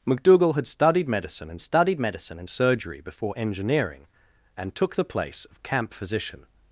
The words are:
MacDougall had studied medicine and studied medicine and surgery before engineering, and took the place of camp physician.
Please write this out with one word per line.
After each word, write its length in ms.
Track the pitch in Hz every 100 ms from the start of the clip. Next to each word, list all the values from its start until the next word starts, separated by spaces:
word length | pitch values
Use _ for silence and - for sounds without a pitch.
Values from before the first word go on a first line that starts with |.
MacDougall 500 | - 131 185 185 175
had 120 | 147
studied 420 | 131 - 151 170 147
medicine 440 | 104 87 - 78
and 100 | 85
studied 400 | - 160 175 170
medicine 420 | 113 90 - 82
and 100 | 90
surgery 540 | - 127 123 92 71
before 320 | - - 107 107
engineering, 720 | 110 98 101 151 95 67 69 _ _ _ _ -
and 180 | 95
took 220 | - 190 -
the 80 |
place 400 | 180 107 78 - -
of 100 | -
camp 300 | - 135 110
physician. 540 | - 95 107 - 69 _ _ _